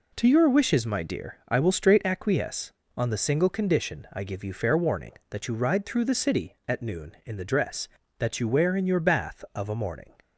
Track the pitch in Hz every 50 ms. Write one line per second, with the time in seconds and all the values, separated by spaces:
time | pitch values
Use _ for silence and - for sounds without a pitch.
0 | _ _ _ - - 240 269 320 330 294 247 294 277 - - 127 110 110 107 95
1 | 82 - 92 - - - - _ _ _ - 127 151 180 190 - - 190 202 214
2 | - 190 185 - - - 196 127 87 - - - - - _ _ _ _ _ -
3 | 123 120 110 101 - - 139 151 180 185 - - 214 190 170 - - - - 73
4 | - - - - 101 92 95 92 - 98 92 - - 117 143 170 175 156 107 80
5 | 58 - - - _ _ - - - - 113 110 120 127 170 202 202 - - 240
6 | 233 233 254 - - 285 226 123 80 82 _ _ _ - 127 - - 113 92 82
7 | 76 80 - - _ - 107 98 90 95 127 143 139 - - - - - _ _
8 | _ _ _ _ 120 113 - - 123 107 120 147 170 180 185 196 190 185 185 180
9 | 160 180 165 127 78 - - _ - - _ - 98 107 107 113 110 90 80 -
10 | - - - - _ _ _